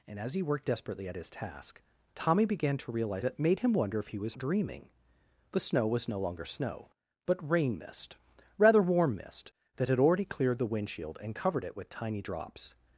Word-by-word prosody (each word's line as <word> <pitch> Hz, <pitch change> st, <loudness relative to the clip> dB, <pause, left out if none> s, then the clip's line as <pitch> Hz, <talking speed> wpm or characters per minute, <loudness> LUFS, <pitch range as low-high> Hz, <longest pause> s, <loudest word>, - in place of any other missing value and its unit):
And 105 Hz, -1 st, -11 dB
as 120 Hz, +5 st, -5 dB
he 190 Hz, -, 0 dB
worked 150 Hz, -5 st, -2 dB
desperately 105 Hz, -6 st, -3 dB
at 90 Hz, -, -8 dB
his -, -, -6 dB
task -, -, -6 dB, 0.3 s
Tommy 165 Hz, +7 st, +4 dB
began 160 Hz, -10 st, +1 dB
to 125 Hz, -, -9 dB
realize 115 Hz, -3 st, -2 dB
that 130 Hz, +6 st, -3 dB
made 170 Hz, +5 st, +4 dB
him 245 Hz, -1 st, +3 dB
wonder 110 Hz, -, +1 dB
if 105 Hz, -, -7 dB
he 105 Hz, -, -7 dB
was 110 Hz, +3 st, -5 dB
dreaming. 165 Hz, +9 st, -2 dB, 0.6 s
The -, -, +1 dB
snow -, -, +3 dB
was 120 Hz, +1 st, 0 dB
no 105 Hz, -4 st, -3 dB
longer 85 Hz, -3 st, -4 dB
snow, -, -, -5 dB, 0.4 s
but 180 Hz, -4 st, 0 dB
rain 150 Hz, -, +2 dB
mist, -, -, -11 dB, 0.4 s
rather, 215 Hz, 0 st, +10 dB
warm 175 Hz, -, +4 dB
mist 85 Hz, -, -9 dB, 0.3 s
that 130 Hz, 0 st, 0 dB
had 130 Hz, -1 st, +3 dB
already 175 Hz, +9 st, +6 dB
cleared 130 Hz, -8 st, 0 dB
the 125 Hz, -, +1 dB
windshield 105 Hz, -7 st, -5 dB
and 110 Hz, +1 st, -6 dB
covered 185 Hz, -, -1 dB
it -, -, -9 dB
with -, -, -11 dB
tiny 110 Hz, -3 st, -5 dB
drops. 65 Hz, -, -8 dB
125 Hz, 205 wpm, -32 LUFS, 105-170 Hz, 0.6 s, rather